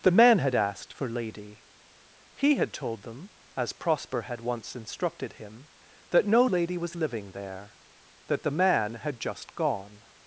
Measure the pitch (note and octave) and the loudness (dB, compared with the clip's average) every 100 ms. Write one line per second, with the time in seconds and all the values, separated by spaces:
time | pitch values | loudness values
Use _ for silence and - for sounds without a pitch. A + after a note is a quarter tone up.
0 | F#3 F3+ A#3+ G#3 C3+ B2 G2+ G2 - - | 6 8 8 6 4 2 2 -2 -16 -6
1 | B2+ A#2+ A2+ G#2+ G#2 G#2+ _ - - - | -4 -4 -6 -8 -14 -18 _ -20 -20 -20
2 | - - - - C#4+ B3+ C#3 - C3 A2+ | -20 -20 -20 -2 0 2 0 -2 -6 -6
3 | A2+ A#2 F#3+ _ - - A#2+ - F3 D#3 | -10 -12 -16 _ -10 -4 -4 -2 0 0
4 | - B2 G#2 A#2+ A#2 A#2+ - B2 A2 - | 0 -6 -4 -6 -4 -4 -6 -12 -12 -4
5 | F3 - A#2 - G#2+ A2 D3 _ - - | -4 -4 -10 -10 -16 -16 -20 _ -20 -20
6 | - F3 G#3 A3+ B3+ F3+ E3+ F3+ E3+ E3+ | 2 2 4 4 4 2 0 -2 -4 -4
7 | D#3 A2+ G2+ G2+ G2 F#2+ G#2 - - - | -4 -4 -6 -10 -8 -10 -14 -20 -20 -20
8 | - - - C#3+ D3 D3 F#3+ C#3+ G#2+ A2+ | -20 -20 -4 -2 -2 2 2 4 0 -4
9 | C#3 B2 B2+ G#2 - - D#3 G#2 G2+ G#2 | -6 -4 -6 -6 -12 -2 -2 -2 -8 -18
10 | - - | -20 -20